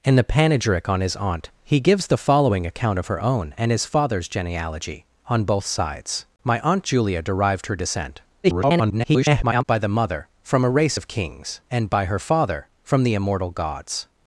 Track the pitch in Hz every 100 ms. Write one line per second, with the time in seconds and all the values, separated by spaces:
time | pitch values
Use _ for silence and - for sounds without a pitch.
0 | - 131 - 147 160 139 110 87 - 92
1 | 95 - 98 82 - _ - 147 131 196
2 | - 135 - 143 139 95 85 - 117 92
3 | - 90 113 131 76 - 117 113 - 156
4 | 147 95 82 101 87 85 82 80 87 78
5 | _ _ - 120 101 101 - - 80 73
6 | - - - _ 120 117 151 190 - 127
7 | 107 87 78 95 98 95 - 98 - 95
8 | 69 - _ _ 190 123 139 170 110 107
9 | 117 151 - 143 120 123 - 113 104 107
10 | 107 80 - _ - 131 127 135 156 107
11 | - - 85 69 - - _ 123 107 104
12 | 92 101 - 160 127 76 - _ - 135
13 | 123 104 98 98 90 87 80 69 - -
14 | - _